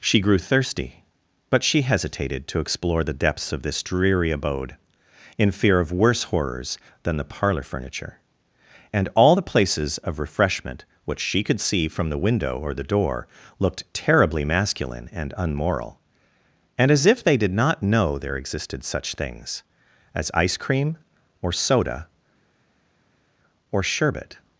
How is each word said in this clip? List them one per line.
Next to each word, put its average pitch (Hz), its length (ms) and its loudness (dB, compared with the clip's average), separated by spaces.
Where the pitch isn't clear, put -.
She - 160 2
grew 98 200 4
thirsty, 131 640 -2
but 127 120 2
she 151 200 2
hesitated 73 640 -2
to - 120 -2
explore 82 440 -2
the 73 100 -2
depths 76 400 0
of 71 80 -6
this - 220 -6
dreary 92 500 0
abode, 71 440 -4
in 101 140 4
fear 95 280 4
of 82 120 -2
worse 110 320 2
horrors 65 540 -4
than 82 140 -2
the 69 80 -4
parlor 95 360 0
furniture, - 560 -10
and 95 240 2
all 131 180 8
the 185 100 4
places 80 600 2
of 76 160 -4
refreshment 76 640 -2
which 76 140 -6
she - 220 -2
could 110 200 -2
see 82 260 0
from 82 220 -2
the 73 80 -2
window 76 440 0
or 73 120 -4
the 67 100 -6
door 69 420 0
looked - 260 0
terribly 85 500 2
masculine 73 680 -2
and 76 240 -6
unmoral, 73 600 -2
and 131 140 6
as 143 140 4
if 247 180 4
they 147 140 4
did 98 160 2
not 123 280 0
know 98 360 2
there 67 180 -6
existed 67 480 -8
such - 300 -6
things 58 500 -8
as 87 200 -4
ice 87 240 0
cream, 143 400 -2
or 87 120 -2
soda, 80 520 0
or 98 120 0
sherbet. - 540 -2